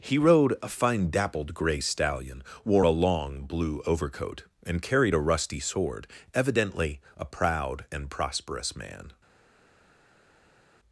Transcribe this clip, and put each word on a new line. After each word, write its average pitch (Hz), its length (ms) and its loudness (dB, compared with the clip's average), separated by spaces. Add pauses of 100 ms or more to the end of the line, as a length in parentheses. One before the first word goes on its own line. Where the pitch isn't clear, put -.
He 135 140 0
rode 151 460 6
a 107 40 -6
fine 107 440 0
dappled 80 420 -2
gray 80 260 0
stallion, 65 640 -4 (220)
wore 98 220 6
a 82 80 8
long 80 520 0
blue 78 440 -4
overcoat, 73 580 -4 (180)
and 85 200 -4
carried 127 320 2
a 78 60 4
rusty 76 420 0
sword, 69 460 -4 (280)
evidently 107 640 0 (180)
a - 80 -8
proud 76 680 -2
and 69 180 -8
prosperous - 640 -6
man. 50 400 -16 (1800)